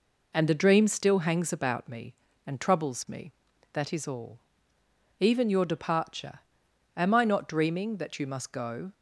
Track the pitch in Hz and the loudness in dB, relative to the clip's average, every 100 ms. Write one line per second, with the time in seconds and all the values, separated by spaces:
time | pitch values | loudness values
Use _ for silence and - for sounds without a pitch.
0 | _ _ _ - 156 156 190 196 214 - | _ _ _ 0 2 4 6 6 6 2
1 | 196 196 165 165 170 165 131 120 - 117 | 2 2 2 0 -2 -2 -2 -2 -6 -12
2 | 113 _ _ _ - 135 - 180 151 120 | -12 _ _ _ -10 -4 2 2 2 -6
3 | - - 156 _ _ _ _ 151 143 165 | -10 -12 -14 _ _ _ _ -6 -4 -6
4 | 151 123 117 113 _ _ _ _ _ _ | -6 -10 -12 -18 _ _ _ _ _ _
5 | _ _ 202 240 226 190 175 160 - 165 | _ _ 2 4 2 2 0 -2 -2 -2
6 | - - 135 - _ _ _ _ _ - | -2 -10 -14 -16 _ _ _ _ _ -2
7 | 180 226 233 202 139 156 160 175 214 208 | 2 4 4 0 0 0 2 0 -4 -6
8 | 151 - 139 131 - 131 117 120 185 - | -8 -6 -6 -6 -8 -6 -6 -6 -10 -12